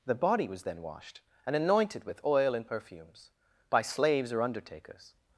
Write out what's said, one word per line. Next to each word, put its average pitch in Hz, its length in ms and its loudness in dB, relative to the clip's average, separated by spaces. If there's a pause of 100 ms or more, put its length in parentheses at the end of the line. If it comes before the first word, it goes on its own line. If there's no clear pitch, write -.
The 123 100 2
body 175 320 2
was 92 160 -10
then 85 180 -8
washed, 80 400 -12 (240)
and 135 100 0
anointed 202 480 2
with - 220 -10
oil 135 300 4
and 113 120 -6
perfumes, 95 680 -12 (400)
by 117 120 4
slaves 135 500 2
or 113 100 0
undertakers. - 720 -8 (240)